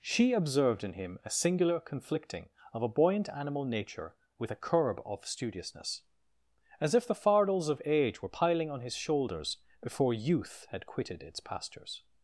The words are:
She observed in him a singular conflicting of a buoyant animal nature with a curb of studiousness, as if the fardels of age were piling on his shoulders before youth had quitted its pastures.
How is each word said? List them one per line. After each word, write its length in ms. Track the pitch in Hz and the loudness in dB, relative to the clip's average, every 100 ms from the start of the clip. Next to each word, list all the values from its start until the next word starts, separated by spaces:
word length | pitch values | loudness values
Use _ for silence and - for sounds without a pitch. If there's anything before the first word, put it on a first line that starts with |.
She 300 | - - 247 | -2 4 4
observed 500 | 233 156 135 135 107 | 4 2 4 4 2
in 100 | 98 | -4
him 260 | 87 90 92 | -6 -8 -8
a 60 | - | -4
singular 500 | - 175 180 170 170 | 0 2 4 2 2
conflicting 720 | - 139 - 156 - 85 87 _ - | -4 -10 -2 -4 -2 -12 -12 _ -10
of 80 | 113 | -2
a 60 | 117 | 0
buoyant 420 | 117 170 208 202 | 6 4 4 -2
animal 360 | 147 143 143 | -6 -6 -4
nature 500 | 135 110 101 - 82 _ _ _ | -2 -2 -4 -10 -12 _ _ _
with 120 | 117 | -6
a 60 | - | -6
curb 460 | - 170 139 98 | 0 2 2 -2
of 220 | - 101 - | -6 -10 -8
studiousness, 760 | - 117 95 - - - - _ _ _ _ _ _ _ - | -6 -6 -6 -12 -12 -12 -12 _ _ _ _ _ _ _ -4
as 140 | 151 | 2
if 120 | 233 - | 2 2
the 100 | 208 | 2
fardels 520 | 208 208 196 190 151 | 6 6 4 2 0
of 140 | 143 | -2
age 380 | 147 151 131 - | 2 4 4 0
were 80 | - | -10
piling 420 | - 170 170 156 | 0 2 2 -2
on 140 | 139 | -6
his 120 | 123 | -8
shoulders 600 | - - 147 123 82 76 - _ _ | -6 0 0 0 -4 -6 -10 _ _
before 300 | - - 131 | -12 2 2
youth 540 | 117 120 170 - - - | 2 2 2 0 -14 -10
had 140 | 95 | -10
quitted 380 | - - - 87 | -6 -8 -6 -8
its 160 | 78 - | -10 -14
pastures. 640 | - 95 - - - - _ _ | -10 -8 -8 -14 -16 -16 _ _